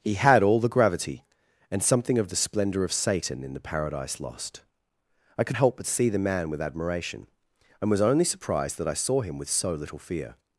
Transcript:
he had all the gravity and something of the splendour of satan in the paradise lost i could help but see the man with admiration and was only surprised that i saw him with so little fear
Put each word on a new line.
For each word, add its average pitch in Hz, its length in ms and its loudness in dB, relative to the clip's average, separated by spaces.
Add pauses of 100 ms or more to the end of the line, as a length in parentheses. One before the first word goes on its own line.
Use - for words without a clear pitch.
he 107 140 -2
had 117 280 8
all 107 160 6
the 117 100 2
gravity 87 560 2 (440)
and 95 140 -2
something 123 340 2
of 104 120 0
the 92 60 -10
splendour 98 480 -2
of 87 80 -2
satan 78 520 -4
in 67 100 -10
the 69 60 -8
paradise 71 600 -6
lost - 420 -12 (760)
i 113 60 0
could 127 140 -2
help 123 240 4
but - 80 -10
see 123 240 2
the 101 80 0
man 95 320 0
with 76 120 -6
admiration 82 680 -6 (540)
and 104 80 0
was 101 120 2
only 135 220 4
surprised 73 540 -4
that 80 100 -4
i 76 60 -2
saw 131 280 -2
him 80 160 -8
with 71 120 -10
so 90 240 -2
little 76 240 -8
fear 71 380 -8 (220)